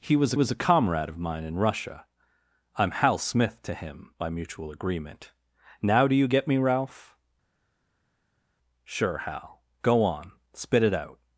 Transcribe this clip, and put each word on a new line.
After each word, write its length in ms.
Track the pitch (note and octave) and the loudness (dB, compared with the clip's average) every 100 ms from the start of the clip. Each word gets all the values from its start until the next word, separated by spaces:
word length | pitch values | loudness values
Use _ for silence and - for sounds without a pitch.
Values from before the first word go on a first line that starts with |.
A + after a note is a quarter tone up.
He 120 | - | 2
was 180 | D3 C#3+ | 2 2
was 180 | C#3+ C3 | 2 0
a 40 | |
comrade 540 | B2 - E3+ G#2+ E2 D#2 | 0 2 4 4 0 -4
of 80 | D#2+ | -6
mine 280 | E2+ D#2+ | -6 -4
in 100 | D#2+ E2+ | -6 0
Russia. 460 | G#2+ - - - - _ _ _ _ _ _ | 0 0 -12 -14 -20 _ _ _ _ _ _
I'm 160 | - F#2+ | -2 -2
Hal 280 | - C3+ - | 2 2 2
Smith 440 | - A#2+ A#2 - | 0 0 0 -2
to 100 | - | -12
him, 420 | E2+ D#2+ C#2+ - _ | -10 -10 -14 -20 _
by 100 | E2+ | -6
mutual 440 | E2 E2 - D#2 | -6 -8 -10 -12
agreement. 580 | D2+ F#2 F2 D2 - - _ _ _ - - | -6 -4 -4 -8 -16 -20 _ _ _ -20 -4
Now 280 | G#2 A2+ C3+ | 2 4 4
do 60 | C3+ | 4
you 100 | C3+ | 4
get 220 | C3+ D3 | 2 2
me, 80 | C3 | 0
Ralph?" 600 | C3 B2+ C3+ - - _ _ _ _ _ _ _ _ _ _ _ _ _ _ _ _ _ | 2 0 -4 -12 -20 _ _ _ _ _ _ _ _ _ _ _ _ _ _ _ _ _
"Sure, 360 | - - G2+ D#2 | -14 -4 -4 -4
Hal. 440 | - D2 - _ _ _ | -8 -10 -14 _ _ _
Go 220 | B2 A#2+ | 2 2
on; 300 | G2+ D2+ E2+ _ _ | 2 -2 -12 _ _
spit 300 | - - A#2+ | -16 0 2
it 100 | A2 | 4
out!" 280 | F2+ D2 C2 _ | 0 -6 -18 _